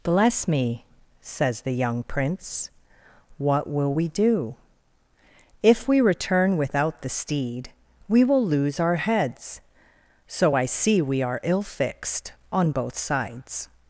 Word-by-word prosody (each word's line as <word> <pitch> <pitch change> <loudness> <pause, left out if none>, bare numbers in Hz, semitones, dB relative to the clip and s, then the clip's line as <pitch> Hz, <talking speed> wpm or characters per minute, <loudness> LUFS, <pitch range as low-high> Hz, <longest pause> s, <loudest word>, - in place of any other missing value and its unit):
'Bless 200 +7 +3
me,' 125 -8 -1 0.4
says 120 -4 -2
the 130 - -3
young 120 -1 -1
prince, 140 +8 -4 0.7
'what 140 +1 0
will 145 -1 -1
we 160 +3 0
do? 215 +8 +1 1.1
If 225 +3 +5
we 275 0 +6
return 185 -3 +3
without 145 +1 -1
the 130 - -6
steed 125 -2 -4 0.4
we 235 +4 +6
will 265 -1 +4
lose 145 -4 0
our 170 +1 +2
heads, 205 - -2 0.7
so 160 -6 +2
I 130 -2 +2
see 205 +8 +2
we 135 -2 -1
are 125 0 -3
ill 185 +4 0
fixed - - -4 0.2
on 185 -4 +2
both 130 -4 -3
sides. 130 -3 -4
150 Hz, 135 wpm, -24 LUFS, 130-190 Hz, 1.1 s, we